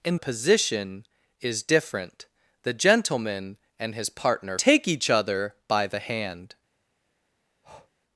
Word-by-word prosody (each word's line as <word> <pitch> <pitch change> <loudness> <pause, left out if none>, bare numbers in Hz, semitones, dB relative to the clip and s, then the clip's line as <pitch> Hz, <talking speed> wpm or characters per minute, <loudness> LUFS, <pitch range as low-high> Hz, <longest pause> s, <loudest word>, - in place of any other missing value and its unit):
In 175 +1 -1
position 115 - +1 0.4
is 115 -4 -3
different, 155 - -1 0.4
the 125 - -2
gentleman 115 - +2 0.2
and 110 -1 -6
his 110 -3 -3
partner 95 -1 -3
take 275 -3 +6
each 155 -9 0
other 100 -1 0
by 105 -2 +2
the 100 +1 -6
hand. 100 -6 -7
110 Hz, 110 wpm, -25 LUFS, 100-160 Hz, 0.4 s, take